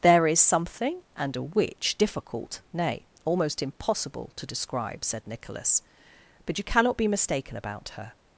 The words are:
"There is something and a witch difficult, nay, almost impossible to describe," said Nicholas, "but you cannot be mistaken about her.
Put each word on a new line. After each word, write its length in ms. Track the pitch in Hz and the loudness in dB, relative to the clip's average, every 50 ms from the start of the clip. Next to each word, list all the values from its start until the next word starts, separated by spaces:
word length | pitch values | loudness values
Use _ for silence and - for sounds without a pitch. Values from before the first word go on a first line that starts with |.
"There 260 | - 175 175 170 165 | 10 8 8 8 8
is 120 | 156 160 165 | 6 6 6
something 600 | - - 185 165 170 - - - 233 277 349 359 - _ _ | 4 4 4 2 0 -2 -4 -4 -4 -2 -2 -6 -12 _ _
and 200 | - 143 139 131 | -6 -4 -4 -4
a 80 | 127 127 | -4 -6
witch 560 | 143 165 214 160 - - _ - - - | 0 2 2 2 2 -2 _ -4 -4 2
difficult, 640 | - 214 208 - 139 - - - 117 - - - - _ _ | 2 2 2 2 -8 -8 -6 -8 -8 -8 -8 -12 -16 _ _
nay, 320 | - 170 175 151 113 - - _ _ - _ | -4 -2 -2 -2 -2 -4 -10 _ _ -6 _
almost 380 | 160 175 185 160 151 - - | 0 2 2 2 0 0 -2
impossible 720 | 143 135 - _ - - 208 - - 139 - 120 117 113 _ | -4 -6 -6 _ -2 -2 -2 -2 -4 -8 -8 -10 -12 -10 _
to 100 | - - | -12 -12
describe," 580 | - - - - - - 123 113 - - - - | -8 -8 -8 -6 -4 -4 -4 -4 -6 -8 -6 -6
said 220 | - - 110 _ | -6 -6 -6 _
Nicholas, 560 | 104 110 - - - 107 113 - 110 - - _ _ _ _ - - - - - _ _ _ - | -10 -12 -12 -10 -12 -12 -4 -2 0 0 0 _ _ _ _ -20 -20 -20 -20 -20 _ _ _ -6
"but 100 | - 156 - | -4 -4 -4
you 60 | 202 | -4
cannot 320 | - - 240 226 254 - | 2 2 4 4 4 2
be 120 | - 226 208 | 2 0 0
mistaken 480 | 202 196 - - 165 135 - - 113 | 2 0 0 -2 -2 -4 -4 -8 -12
about 340 | 110 - 104 104 - - - | -10 -8 -8 -10 -10 -12 -14
her. 220 | - - 101 107 - _ _ _ _ | -12 -12 -14 -14 -16 _ _ _ _